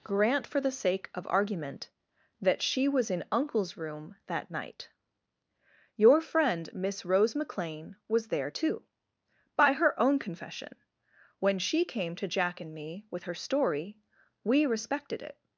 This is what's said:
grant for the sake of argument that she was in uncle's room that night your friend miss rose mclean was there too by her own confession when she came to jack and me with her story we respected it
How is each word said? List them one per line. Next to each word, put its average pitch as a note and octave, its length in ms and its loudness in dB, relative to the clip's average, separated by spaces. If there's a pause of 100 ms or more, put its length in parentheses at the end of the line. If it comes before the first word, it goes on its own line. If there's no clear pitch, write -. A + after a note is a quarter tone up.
grant G#3 440 0
for - 120 -2
the C4+ 120 0
sake - 420 -2
of F#3 140 -8
argument F#3 640 -2 (500)
that F#3 200 2
she C4 260 0
was C4+ 240 2
in F3 220 -2
uncle's A3 420 0
room D#3 400 -8 (120)
that - 220 -4
night - 400 -8 (1080)
your B3+ 240 8
friend A#3+ 500 0
miss F#3+ 320 -4
rose G3 320 2
mclean E3+ 640 -6 (100)
was A3 200 0
there D3 240 -2
too C4+ 340 -2 (720)
by C#4+ 180 6
her - 260 2
own C4+ 180 4
confession - 560 -8 (640)
when G3 220 2
she D#4+ 240 0
came F3+ 320 -4
to G3+ 100 -4
jack F3 340 -2
and D#3+ 140 -10
me D#3+ 380 -10
with G#3 100 -6
her F3 140 -6
story G3+ 600 -2 (440)
we C#4+ 240 2
respected A#3+ 560 -4
it - 160 -14 (200)